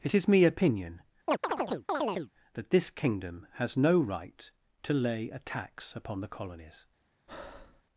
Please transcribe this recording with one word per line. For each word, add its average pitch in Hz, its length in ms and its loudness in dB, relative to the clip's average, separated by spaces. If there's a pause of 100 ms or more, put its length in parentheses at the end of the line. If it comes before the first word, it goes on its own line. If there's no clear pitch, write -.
It 147 120 0
is 190 120 4
me 190 180 8
opinion, 104 580 2 (1500)
that - 160 -10
this 180 200 4
kingdom 92 640 -4
has 120 220 -4
no 160 240 6
right 98 500 -6 (320)
to - 100 -4
lay 117 380 -2
a 131 80 -12
tax - 560 -12
upon 104 280 -8
the 107 60 -10
colonies. 85 580 -14 (1120)